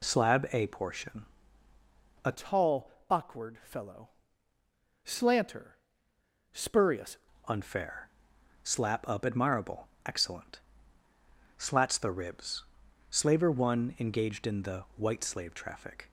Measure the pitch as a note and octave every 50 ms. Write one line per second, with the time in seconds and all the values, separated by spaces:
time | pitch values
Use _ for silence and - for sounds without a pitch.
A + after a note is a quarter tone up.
0 | - - - C3+ A2+ A2+ B2 C#3 C#3 - - A#2+ G#2+ G2 - - G2 F2+ - -
1 | - - - A2 G#2+ - - _ _ _ _ _ _ - - - _ _ _ _
2 | _ _ _ _ - C3+ - - - - G3 F#3+ F3+ D#3+ C#3+ C3 - - - _
3 | _ _ - E3+ E3 - - A#2+ A2+ A2+ A#2 A2+ - - - B2+ G#2 G2 F#2 A2
4 | A2 - _ _ _ _ _ _ _ _ _ _ _ _ _ _ _ _ _ _
5 | _ - - - B3 A#3+ B3 A#3 G3+ - - - - - - _ _ _ _ _
6 | _ _ _ _ _ _ _ _ _ _ _ - - - - A3 G3 F3+ C#3 G2+
7 | - - - _ _ _ _ _ - - A2+ G#2 - - - F#2+ E2+ - - -
8 | - _ _ _ _ _ _ _ _ _ _ _ _ - - - A#2 G#2 A2 -
9 | - - G#2+ G2+ - B2+ A2+ A#2 C3 C#3+ C3+ A2 F#2+ - - - - _ _ _
10 | _ - - - - - F2+ F2 - - - - _ _ _ - - - _ _
11 | _ _ _ _ _ - - - - _ _ - - - C#3+ C3 C3 - - -
12 | - G#2+ F2 F#2+ F2 F2 - - - - - - - - - - - - _ _
13 | _ - - - - D3+ D#3 D#3+ F3+ E3+ D3 B2 B2 B2 A#2+ A#2 A#2 B2 - -
14 | A#2+ A2+ G#2 A2+ A2 A2 G#2 - - A#2 G#2 G2+ F#2 G2 F#2 F#2 F2+ - - G#2
15 | G#2+ A2 A#2 - - - - G2 F2 E2+ - - - - - - - - - -
16 | - -